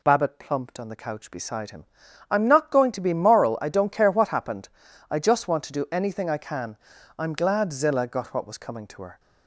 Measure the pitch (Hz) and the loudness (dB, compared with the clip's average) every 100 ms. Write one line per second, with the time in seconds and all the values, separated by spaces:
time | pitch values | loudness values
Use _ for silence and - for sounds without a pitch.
0 | - 143 143 _ - 135 123 - 113 110 | 4 4 2 _ -6 -6 -4 -12 -12 -10
1 | 123 107 - 87 - 113 104 78 - _ | -8 -10 -10 -14 -8 -8 -8 -14 -20 _
2 | - - - 208 226 302 311 277 262 208 | -20 -20 -4 0 4 2 4 2 2 0
3 | 180 165 190 226 123 113 151 196 202 - | -2 2 6 6 4 0 -2 0 0 2
4 | 208 190 214 139 - 101 - _ _ - | 2 4 0 0 -4 -10 -10 _ _ -20
5 | _ 151 208 233 - 160 - 143 139 175 | _ -2 2 0 0 -4 -2 -6 -4 -2
6 | 202 180 175 151 - 143 117 110 _ - | -2 -2 -4 -4 -4 -6 -6 -12 _ -20
7 | - - 160 151 175 208 196 135 151 135 | -20 -6 -6 0 0 0 -2 0 0 0
8 | 123 131 123 131 104 - - 117 104 - | -2 -4 -4 -6 -6 -12 -12 -12 -12 -14
9 | 90 - _ _ | -16 -16 _ _